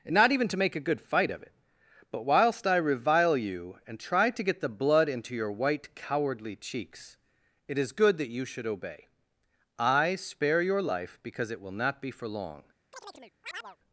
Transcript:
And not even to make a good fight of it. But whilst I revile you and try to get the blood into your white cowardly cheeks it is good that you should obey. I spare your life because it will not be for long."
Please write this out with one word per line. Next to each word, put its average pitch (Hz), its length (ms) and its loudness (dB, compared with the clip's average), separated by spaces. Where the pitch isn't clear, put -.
And - 80 -4
not 220 180 8
even 254 160 2
to 180 100 -2
make 190 180 0
a 143 120 -4
good 160 140 0
fight 175 300 0
of 85 120 -10
it. - 100 -20
But 117 140 -6
whilst 196 420 4
I 185 100 4
revile 151 600 4
you 92 500 -4
and 117 140 -12
try 202 300 2
to 240 120 -8
get 180 180 -2
the 143 80 -2
blood 151 400 4
into 123 260 -6
your 110 180 -2
white 139 420 -2
cowardly 127 640 -4
cheeks - 640 -10
it 139 100 -2
is 131 140 -2
good 208 260 4
that 127 120 -4
you 127 140 -4
should 120 220 -8
obey. 90 400 -8
I 143 380 2
spare 156 440 0
your 190 220 0
life 92 400 -4
because 117 300 -6
it 92 80 -8
will 95 100 -10
not 120 320 -4
be 135 80 -6
for - 160 -12
long." 92 380 -8